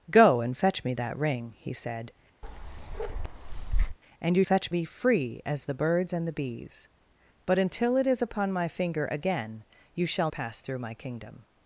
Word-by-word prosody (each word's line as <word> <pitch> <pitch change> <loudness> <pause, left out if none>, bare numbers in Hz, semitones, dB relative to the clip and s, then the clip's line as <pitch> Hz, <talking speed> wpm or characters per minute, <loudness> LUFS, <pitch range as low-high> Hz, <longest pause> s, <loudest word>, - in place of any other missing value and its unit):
"Go 210 - +10
and 125 +2 -3
fetch 190 +4 +2
me 125 0 -2
that 120 -1 -4
ring," 130 -6 -2
he - - -7
said, 115 -1 -4 2.1
"and 175 +2 +2
you 190 - +8
fetch 190 -2 +2
be 170 -1 -1
free 180 - +1
as 145 -3 -3
the 140 - -3
birds 170 +5 +1
and 170 -1 -2
the 165 - -3
bees; 135 -6 -8 0.6
but 185 +1 +3
until 240 +7 +3
it 265 - +3
is 255 -2 +3
upon 205 -4 -1
my 175 -2 0
finger 165 -3 -2
again 145 -9 -3 0.3
you 175 0 -1
shall 165 -1 +1
pass 115 -6 -5
through 130 -1 -6
my 115 -2 -7
kingdom." 115 -3 -12
160 Hz, 170 wpm, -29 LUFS, 125-185 Hz, 2.1 s, Go